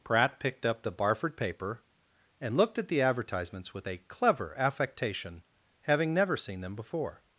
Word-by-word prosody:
Pratt - - +4
picked - - -3
up 115 0 +1
the - - -3
Barford 110 - 0
paper - - -4 0.6
and - - -3
looked 220 +3 +5
at 225 -4 -1
the 160 -7 +2
advertisements 100 -8 -1
with 95 0 -10
a 95 -2 -5
clever 95 - +1
affectation 85 0 -1 0.4
having 160 +2 +3
never 190 -1 +4
seen 95 -2 -4
them 90 +2 -8
before. 110 +1 -6
110 Hz, 160 wpm, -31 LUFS, -, 0.6 s, looked